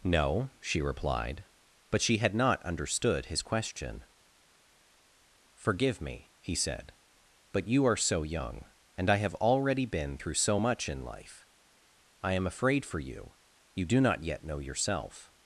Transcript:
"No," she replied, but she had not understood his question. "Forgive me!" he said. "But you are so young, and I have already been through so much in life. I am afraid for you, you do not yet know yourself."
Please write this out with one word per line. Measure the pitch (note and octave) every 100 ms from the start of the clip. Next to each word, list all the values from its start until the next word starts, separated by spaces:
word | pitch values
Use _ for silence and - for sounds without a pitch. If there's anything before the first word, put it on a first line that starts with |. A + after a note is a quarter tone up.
"No," | F#2 E2+ C#2+ F2 C3 -
she | - E2+
replied, | C#2+ C2 D2+ B1 A1+ C#2 - _ _ _ _
but | G#2+
she | - A2
had | A2
not | G#2+ C3 G2
understood | - D#2+ D2 - B2 D2+ -
his | D#2+
question. | - A2+ - - C2 A1 - _ _ _ _ _ _ _ _ _ _ _ _ _ _
"Forgive | - - F#2 C3 A2+
me!" | D2 A#1+ - _
he | -
said. | F2 - C2 - - _ _ _ _ _
"But | G2 F#2
you | C3
are | C3 G#2
so | - F2+
young, | D#2 D#2+ B1 - - _ _ -
and | F#2
I | G2+
have | G#2
already | - A2 C3 C3+ C3
been | A#2+ F2 C#2+
through | C#2 E2
so | D2+ - G#2
much | A2+ A2+ -
in | C2+
life. | A#1+ G#2+ - - - _ _ _ _ _ _ _
I | F#2
am | F#2
afraid | F#2 - B2+ C#3
for | - E2
you, | C2 G2 - _ _ _ _
you | -
do | F2 B2
not | B2+ F2
yet | D#2+ D2
know | D#2 D2
yourself." | C2+ C2 - F2+ - - - _